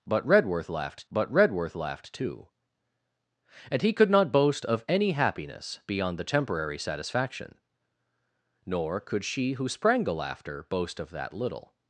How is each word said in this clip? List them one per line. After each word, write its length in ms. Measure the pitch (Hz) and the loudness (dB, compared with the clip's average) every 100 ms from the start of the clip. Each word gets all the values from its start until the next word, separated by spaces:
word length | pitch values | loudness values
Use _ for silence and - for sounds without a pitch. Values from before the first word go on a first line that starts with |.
| - | 0
But 200 | 107 127 | -2 6
Redworth 420 | 202 120 85 78 | 4 4 -4 -2
laughed 380 | 80 71 - - | -4 -6 -8 -4
but 200 | - 104 | -2 2
Redworth 420 | 143 202 92 82 | 4 4 2 -4
laughed 380 | 87 78 69 - | -4 -6 -6 -12
too, 360 | - 123 58 - _ _ _ _ _ _ _ _ _ _ - - | -6 -6 -6 -16 _ _ _ _ _ _ _ _ _ _ -20 -4
and 120 | 131 | 0
he 100 | 214 | 0
could 180 | 220 214 | 4 6
not 220 | 202 170 | 6 6
boast 340 | 139 143 139 - | 6 4 2 0
of 180 | 113 - | -2 0
any 240 | 190 208 | 0 2
happiness 680 | 143 123 - 71 - - - - | 2 0 0 -10 -12 -14 -12 -4
beyond 320 | 98 92 85 | 0 0 -2
the 60 | |
temporary 540 | 87 147 135 85 78 73 | 0 0 2 -2 -2 -4
satisfaction, 800 | 92 76 - 123 131 - - - _ _ _ _ _ _ _ _ _ _ - | -6 -6 -2 -2 -2 -6 -14 -16 _ _ _ _ _ _ _ _ _ _ -4
nor 340 | 92 80 95 | -2 -2 -4
could 240 | - 104 | -2 -4
she 300 | - - 127 | -2 -4 -2
who 140 | 127 127 | -2 -6
sprang 360 | - 214 254 | 0 2 2
the 100 | 165 | 0
laughter 500 | 82 69 67 - 71 | -2 -4 -8 -10 -10
boast 340 | - 92 87 - | -4 -4 -2 -6
of 120 | 78 | -8
that 200 | 80 67 | -8 -8
little. 440 | 98 120 64 - _ | -6 -6 -8 -14 _